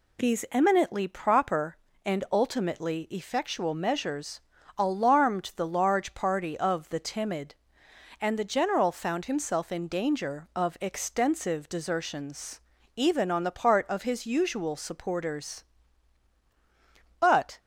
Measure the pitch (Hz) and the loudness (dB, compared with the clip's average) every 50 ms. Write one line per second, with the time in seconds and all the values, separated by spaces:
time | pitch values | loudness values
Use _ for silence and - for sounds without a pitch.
0 | _ _ _ - 247 240 233 220 - - - 247 302 403 381 359 311 - 208 202 | _ _ _ 0 0 2 2 0 -4 -2 2 4 6 6 6 6 4 4 0 -4
1 | 196 185 - - - 214 214 254 277 - 180 151 151 160 - _ _ _ _ _ | -4 -4 -6 -2 2 4 4 4 4 2 0 -2 -2 -4 -8 _ _ _ _ _
2 | _ - 190 196 185 - - 202 247 - - 233 190 175 - - 165 165 160 160 | _ -2 -2 -2 0 0 2 2 2 2 0 -2 -2 -2 -4 -2 -4 -4 -4 -4
3 | 160 _ 202 185 - - - 247 302 - - - 190 160 156 160 175 214 285 285 | -6 _ -10 -10 -8 -4 -4 -4 -4 -4 -6 -4 -2 -2 -2 0 0 -2 -2 -2
4 | - 175 147 143 151 - - - _ _ _ _ _ - - - 202 190 190 196 | -2 -6 -6 -6 -8 -12 -14 -16 _ _ _ _ _ -12 -4 -2 0 0 0 2
5 | 220 240 269 294 285 247 208 190 - - - - 170 165 170 175 185 190 196 196 | 6 6 6 6 6 4 2 -2 -6 -8 -6 -6 -4 -2 2 2 4 4 4 2
6 | - - _ - - 190 190 196 180 160 151 - - 190 185 165 156 - 165 160 | 0 -6 _ -2 0 0 0 0 -2 -4 -4 0 0 0 0 -2 -4 -6 -6 -6
7 | - - - 220 214 214 185 151 143 147 - _ _ _ _ _ _ - - - | -6 -6 -6 -4 -4 -4 -4 -6 -8 -10 -16 _ _ _ _ _ _ -20 -20 -20
8 | - - - _ 214 214 220 214 208 202 - 269 320 403 403 302 202 175 175 - | -20 -20 -10 _ -2 -2 0 -2 -2 -2 0 0 2 2 4 4 2 2 0 -2
9 | - 180 170 170 180 - 269 294 - - 185 165 170 - 185 170 175 165 170 180 | -4 -4 -4 -4 -2 -2 -2 -2 -2 0 -2 -2 -2 -2 -6 -6 -4 -2 -2 -2
10 | 214 294 302 254 175 143 143 147 160 _ _ 180 180 170 - - 208 190 - - | 0 0 0 0 -2 -6 -6 -8 -12 _ _ -2 -2 -2 -2 -4 -8 -6 -6 -6
11 | - - _ 240 233 277 311 - - 185 165 151 147 - - 170 151 - 170 165 | -10 -6 _ 0 2 2 0 0 -2 -2 -2 -2 -4 -6 -8 -6 -4 -2 -4 -4
12 | 165 - - 147 143 139 143 - - - - - _ _ _ _ _ _ _ - | -4 -6 -8 -8 -10 -10 -12 -12 -14 -14 -16 -18 _ _ _ _ _ _ _ 0
13 | 254 330 349 285 196 180 175 175 175 180 - - - 240 214 196 - - 196 190 | 0 2 2 2 0 0 0 0 0 -2 -4 2 4 4 4 4 2 0 -6 -4
14 | - 247 247 226 - 226 240 302 370 349 - 226 170 160 151 - - - 165 - | -2 -4 -4 -4 -4 -2 0 0 0 0 -2 -4 -4 -4 -4 -6 -8 -10 -10 -8
15 | - 196 180 175 165 160 151 147 - - - - _ _ _ _ _ _ _ _ | -6 -4 -4 -2 -4 -4 -6 -6 -10 -12 -14 -16 _ _ _ _ _ _ _ _
16 | _ _ _ _ _ _ _ _ _ _ _ _ _ _ _ _ _ _ _ - | _ _ _ _ _ _ _ _ _ _ _ _ _ _ _ _ _ _ _ -20
17 | _ _ _ _ 330 359 285 156 - - - - _ | _ _ _ _ 6 6 6 6 4 -2 -16 -20 _